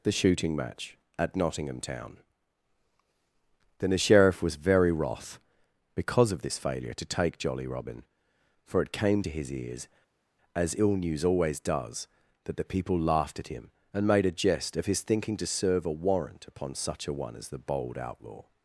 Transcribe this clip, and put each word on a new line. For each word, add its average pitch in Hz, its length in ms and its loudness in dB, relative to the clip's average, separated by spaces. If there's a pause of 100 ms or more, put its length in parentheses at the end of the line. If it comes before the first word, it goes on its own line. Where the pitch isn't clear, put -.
The 107 80 2
Shooting 90 440 2
Match 64 420 -8 (220)
at 82 160 -2
Nottingham 78 440 -2
Town 58 420 -10 (1600)
THEN 95 140 0
THE 92 80 4
SHERIFF 98 420 8
was 82 140 0
very 90 360 4
wroth 73 460 -4 (560)
because - 380 2
of 82 100 -4
this 69 160 -6
failure 64 380 -4
to - 100 -8
take 85 320 -2
jolly 65 300 -4
Robin, 60 380 -8 (580)
for - 180 0
it 67 100 -2
came 104 300 2
to 90 100 -4
his 73 220 -6
ears, 62 380 -8 (640)
as 85 220 0
ill 101 180 4
news 82 300 -2
always 87 340 2
does, 64 480 -6 (380)
that 78 120 -8
the 82 60 -6
people 92 360 -2
laughed 78 420 0
at - 80 -14
him 58 240 -12 (200)
and 101 140 0
made 101 180 6
a 92 60 4
jest 85 460 0
of 82 100 -2
his 98 160 0
thinking 110 340 0
to 87 100 -6
serve 92 380 0
a 85 60 -2
warrant 82 560 -2
upon 67 300 -10
such - 320 -6
a 73 40 -4
one 65 220 -6
as 55 140 -14
the 69 100 -10
bold 62 400 -6
outlaw. 57 460 -12 (200)